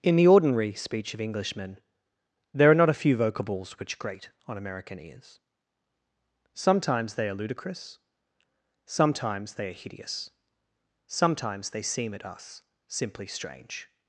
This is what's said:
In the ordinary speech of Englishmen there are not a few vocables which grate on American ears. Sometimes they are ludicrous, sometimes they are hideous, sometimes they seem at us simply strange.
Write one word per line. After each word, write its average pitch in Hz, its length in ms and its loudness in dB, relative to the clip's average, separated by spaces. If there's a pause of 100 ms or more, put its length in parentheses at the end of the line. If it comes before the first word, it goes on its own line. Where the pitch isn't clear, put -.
In 170 120 4
the 170 100 8
ordinary 139 480 6
speech - 400 -8
of 107 80 2
Englishmen 104 580 -6 (760)
there 147 160 8
are 156 40 10
not 165 140 6
a 156 40 0
few 139 260 2
vocables 104 600 -4
which - 200 -10
grate 98 320 -12 (180)
on 113 80 -8
American 95 420 -10
ears. - 420 -20 (1120)
Sometimes 127 640 0
they 110 120 -2
are 98 60 -4
ludicrous, 117 640 -10 (880)
sometimes 113 720 -2
they 104 120 -8
are 90 60 -10
hideous, - 560 -14 (760)
sometimes 117 640 -2
they 107 120 -8
seem 113 320 -6
at 98 100 -12
us - 380 -16 (260)
simply 107 380 -8
strange. - 640 -14 (180)